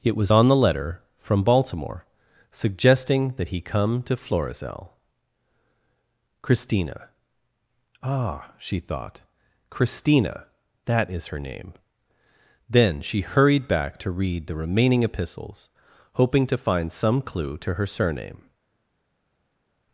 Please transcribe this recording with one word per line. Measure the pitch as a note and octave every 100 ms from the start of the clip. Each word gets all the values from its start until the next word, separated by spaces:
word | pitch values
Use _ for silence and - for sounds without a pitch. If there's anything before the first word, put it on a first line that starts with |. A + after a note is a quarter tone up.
It | A#2+
was | G#2+ G2
on | A2 B2
the |
letter | C3+ A2 C#2+ D2 E2+ _ _
from | - G2+
Baltimore | G2+ B2 B2+ E2+ - F2 _ _ _ _ _
suggesting | - A2 F#2 B2+ C3 - C3+ C3+
that | B2+ D#2+
he | F2+
come | - G#2+ G#2 A#2+
to | A#2+ B2+
Florizel | - F2+ C2+ - C2 - F#2+ _ _ _ _ _ _ _ _ _ _ _ _ _ _ _
"Christina." | - B2 - G#2 D#2 - - _ _ _ _ _ _ _ _ _
"Ah," | B2+ C3+ A2+ C#2+ - _
she | - F#2+
thought, | - C#2+ G#1+ - _ _ _ _ _
"Christina! | - B2+ - - D3 F2+ - - _ _ _
That | - A#2 G2+
is | F2+ -
her | D2+
name." | C#2 G1+ - - _ _ _ _ _ _ _ _ _
Then | A#2+ G#2+ D2
she | - G#2
hurried | - - C#3 C#3+ B2+
back | F2 C#2+ -
to | G2
read | F2+ F#2+ E2+ D2+
the |
remaining | D#2 D#2+ G2+ B2+ B2
epistles, | A#2 - E2+ - - - - _ _ _ _
hoping | - B2+ C#3+ B2+
to | B2+
find | - F2+ E2
some | - A2 C3
clue | - F2+ C#2+ D2+
to | -
her | F2 G2+
surname. | - F2+ C#2 G1+ - _ _ _ _ _ _ _ _ _ _ _ _ _ _ _